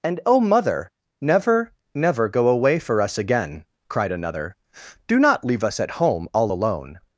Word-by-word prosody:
"And 165 Hz, +2 st, -3 dB
oh, 245 Hz, +3 st, +6 dB
mother, 225 Hz, 0 st, +1 dB, 0.3 s
never, 230 Hz, +9 st, +2 dB, 0.2 s
never 145 Hz, -7 st, 0 dB
go 120 Hz, +3 st, +1 dB
away 130 Hz, +6 st, +3 dB
for 115 Hz, -8 st, -1 dB
us 100 Hz, +1 st, -2 dB
again!" 100 Hz, -9 st, -2 dB, 0.2 s
cried 105 Hz, -3 st, -2 dB
another. 85 Hz, -2 st, -7 dB, 0.5 s
"Do 235 Hz, +3 st, +3 dB
not 285 Hz, -, +4 dB
leave 120 Hz, -3 st, -2 dB
us 110 Hz, -1 st, -2 dB
at -, -, -3 dB
home 160 Hz, -, -1 dB
all 110 Hz, -2 st, +1 dB
alone." 90 Hz, -6 st, -4 dB
120 Hz, 165 wpm, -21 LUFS, -, 0.5 s, oh